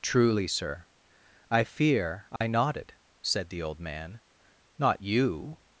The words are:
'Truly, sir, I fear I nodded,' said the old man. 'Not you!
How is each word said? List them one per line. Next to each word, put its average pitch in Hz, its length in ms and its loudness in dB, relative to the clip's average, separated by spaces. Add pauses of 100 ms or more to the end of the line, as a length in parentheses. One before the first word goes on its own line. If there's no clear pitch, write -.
'Truly, 113 460 4
sir, 80 380 -6 (640)
I 117 140 4
fear 107 680 0
I 113 160 -4
nodded,' 120 460 0 (280)
said 92 280 -2
the 87 120 -6
old 78 180 -4
man. 80 400 -10 (600)
'Not 135 220 2
you! 107 580 0 (200)